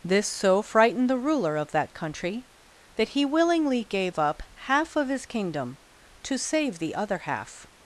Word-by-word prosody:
This 195 +3 +3
so 200 -1 +3
frightened 235 +4 +4
the 260 - +1
ruler 260 - 0
of 150 -1 -3
that 150 -2 -1
country 175 - -7 0.5
that 220 0 +1
he 280 +1 +1
willingly 315 -4 +3
gave 190 -6 -3
up 150 -1 0 0.2
half 290 +4 +2
of 295 -3 +1
his 265 -1 -4
kingdom 155 - -5 0.5
to 270 -2 -3
save 280 - -1
the 160 -2 -5
other 200 -2 -2
half. - - -7
220 Hz, 170 wpm, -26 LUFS, 175-270 Hz, 0.5 s, frightened